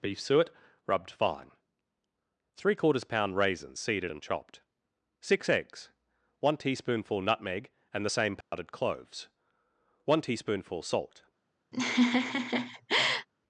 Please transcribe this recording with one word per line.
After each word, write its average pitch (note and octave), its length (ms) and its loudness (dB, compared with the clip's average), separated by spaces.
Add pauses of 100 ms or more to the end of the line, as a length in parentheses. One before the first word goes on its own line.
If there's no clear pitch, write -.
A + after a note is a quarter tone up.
beef G2+ 180 -6
suet, D3+ 300 4 (360)
rubbed F#2 260 0
fine. C#2+ 400 -2 (1040)
Three G3+ 200 2
quarters C#3+ 280 4
pound G2+ 340 0
raisins, D#2+ 420 0
seeded F2+ 340 -2
and D2+ 120 -8
chopped. - 400 -6 (580)
Six - 300 0
eggs. - 400 -2 (500)
One D3 180 2
teaspoonful A#2+ 640 -2
nutmeg G2+ 500 -2 (220)
and G#2 120 -2
the G#2 60 0
same G#2 260 0
powdered E2+ 360 -12
cloves. C#2+ 560 -6 (760)
One D3+ 180 2
teaspoonful G2+ 600 -4
salt. - 440 -6 (2250)